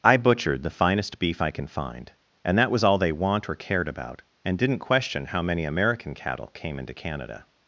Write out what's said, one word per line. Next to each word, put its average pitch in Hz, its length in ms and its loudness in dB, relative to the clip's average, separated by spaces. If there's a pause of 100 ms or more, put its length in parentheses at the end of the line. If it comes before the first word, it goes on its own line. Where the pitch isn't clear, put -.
I 127 140 8
butchered 113 460 2
the 78 80 -2
finest 95 480 2
beef 85 240 0
I 80 80 0
can 71 160 -8
find 62 460 -8 (320)
and 92 140 2
that 117 140 2
was 113 120 2
all 98 160 6
they 87 140 2
want 95 360 -2
or 78 60 -4
cared 90 340 -2
about - 340 -10 (220)
and 92 120 0
didn't 123 220 0
question 127 480 -2
how 87 160 -2
many 85 220 -2
American 87 500 -2
cattle 62 400 -8
came 71 240 -8
into 64 140 -10
Canada. 64 520 -10 (220)